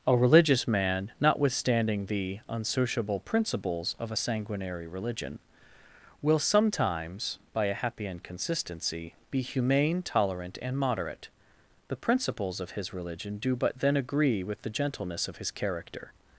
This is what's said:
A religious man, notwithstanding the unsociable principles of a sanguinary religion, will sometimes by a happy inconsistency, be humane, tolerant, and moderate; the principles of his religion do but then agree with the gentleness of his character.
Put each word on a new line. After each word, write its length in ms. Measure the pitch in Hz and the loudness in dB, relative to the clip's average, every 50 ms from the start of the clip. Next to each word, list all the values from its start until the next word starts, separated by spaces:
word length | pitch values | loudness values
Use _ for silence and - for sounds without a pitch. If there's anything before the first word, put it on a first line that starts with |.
| _ | _
A 100 | - 127 | 4 4
religious 500 | 120 123 123 143 170 165 156 139 123 - | 6 8 8 8 8 8 8 4 2 4
man, 440 | 127 110 98 95 92 92 95 98 113 - - | 2 2 4 4 2 2 0 -2 -6 -4 2
notwithstanding 840 | 151 151 - - 139 135 - - - 131 120 117 113 110 107 101 98 | 2 2 4 4 2 0 0 0 0 2 4 4 4 2 0 -2 -2
the 320 | 92 107 101 95 92 95 - - - | -2 -2 -2 0 -2 -4 -6 -6 -6
unsociable 680 | 117 117 107 - - 131 127 120 - 127 107 107 101 95 | -6 -4 -4 -2 0 0 0 0 0 -2 -2 0 -2 -4
principles 760 | - - - 226 220 - - 107 - 92 87 85 85 - - - | -2 0 0 0 0 0 -2 -2 -2 -2 -2 -2 -4 -6 -6 -6
of 120 | - 110 | -6 -4
a 60 | 113 | -4
sanguinary 720 | - - - 113 110 104 104 104 98 95 92 90 85 85 82 | -4 -2 -2 -2 -2 -2 -4 -4 -4 -4 -4 -4 -6 -6 -6
religion, 520 | 85 92 101 120 120 - 76 69 73 - _ _ _ _ - - - - - - - - - - - _ | -6 -4 -4 -4 -4 -4 -6 -8 -8 -10 _ _ _ _ -20 -20 -20 -20 -20 -20 -20 -20 -20 -20 -16 _
will 160 | - 151 156 156 | 2 2 4 4
sometimes 1000 | - - - 208 226 214 - - 127 98 87 80 80 85 92 107 - - - - - _ | 2 4 4 4 4 4 2 2 0 0 0 -2 -6 -8 -8 -8 -8 -8 -8 -10 -16 _
by 140 | _ 113 107 | _ 0 0
a 80 | 101 98 | 0 0
happy 320 | - - 117 - - 107 | 0 -2 -4 -4 -4 -6
inconsistency, 1040 | 98 90 85 - - 92 87 - - - - - - 85 82 - - 82 82 82 82 - _ _ _ | -6 -6 -8 -10 -10 -8 -6 -4 -4 -2 -4 -4 -6 -8 -6 -6 -6 -4 -6 -8 -10 -12 _ _ _
be 120 | - 135 | -2 -2
humane, 600 | 127 - - 135 123 127 135 139 147 156 170 180 | -2 0 -2 0 2 4 4 4 4 2 0 -2
tolerant, 540 | 175 - - 117 104 95 92 90 90 90 - - | -4 0 2 2 2 2 0 -4 -6 -8 -8 -6
and 160 | - 127 127 139 | -6 -4 -2 0
moderate; 500 | 139 131 117 98 85 80 64 - - - _ _ _ _ _ _ _ _ _ _ _ _ | 0 0 0 -2 -2 -6 -6 -10 -14 -20 _ _ _ _ _ _ _ _ _ _ _ _
the 120 | 135 - | -8 -2
principles 600 | - - 247 254 - - - - 104 92 90 - | 0 0 0 2 0 -2 -2 -2 -4 -4 -2 -4
of 80 | 92 - | -6 -6
his 240 | - 107 92 - - | -4 -6 -6 -6 -6
religion 420 | 92 87 85 85 85 - 104 104 | -6 -6 -6 -6 -6 -6 -8 -6
do 180 | 104 - 131 131 | -4 -2 -2 0
but 240 | 123 131 - - - | 2 0 0 0 2
then 160 | - 139 147 | 0 2 2
agree 480 | 143 123 123 139 147 151 139 113 95 | 2 0 0 2 2 4 4 2 2
with 200 | 90 101 101 - | 0 -2 -4 -4
the 80 | - 113 | -6 -6
gentleness 580 | 107 - 143 147 139 - 101 90 85 85 - - | -2 -2 -2 -2 -2 -4 -6 -4 -4 -4 -4 -6
of 80 | 87 | -6
his 140 | - 101 - | -8 -8 -8
character. 640 | - - - 101 90 85 - - - - - - - _ _ _ - | -4 -2 -2 -2 -2 -4 -6 -10 -12 -12 -12 -14 -20 _ _ _ -20